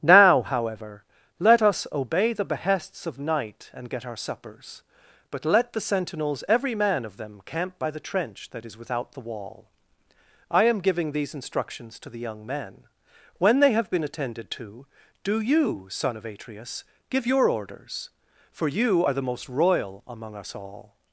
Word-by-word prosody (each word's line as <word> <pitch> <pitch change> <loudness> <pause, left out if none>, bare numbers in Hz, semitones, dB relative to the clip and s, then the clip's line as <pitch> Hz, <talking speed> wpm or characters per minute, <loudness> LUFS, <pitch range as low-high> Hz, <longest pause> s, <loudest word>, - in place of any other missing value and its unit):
"Now, 185 +4 +11
however, 110 -5 -5 0.4
let 230 +2 +8
us 210 -4 +4
obey 165 - +1
the 205 -3 -2
behests 195 -3 -2
of 165 -4 -6
night 145 -8 -3
and 125 -1 -12
get 125 0 -6
our 120 -2 -8
suppers, - - -9 0.5
but - - -8
let 230 +9 +4
the 220 - -2
sentinels 160 -9 -2
every 245 +5 +3
man 205 - +1
of 100 -2 -13
them 105 -2 -12
camp 180 +3 -4
by 155 - -2
the 155 - -9
trench 180 +3 -5
that 115 -2 -10
is 110 -1 -13
without 120 +1 -5
the 140 - -12
wall. 110 -6 -10 0.8
I 215 - +5
am 230 -4 +3
giving 175 -4 +1
these 150 0 -3
instructions 115 -4 -6
to - - -13
the 115 - -11
young 110 -2 -8
men; 130 -5 -8 0.5
when 215 +9 +5
they 285 -3 +7
have 225 -1 0
been 175 -3 +1
attended 135 -6 -6
to, 120 +4 -9 0.4
do 210 +3 0
you, 240 - +1
son 120 +3 -2
of 110 - -14
Atreus, 110 +1 -10 0.3
give 265 -2 0
your 260 +1 +5
orders, 105 -5 -5 0.4
for 155 - -2
you 185 - +2
are 140 - +3
the 135 0 -3
most 125 0 -5
royal 130 - +1
among 110 -3 -11
us 100 - -10
all. 100 +1 -13
145 Hz, 175 wpm, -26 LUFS, -, 0.8 s, Now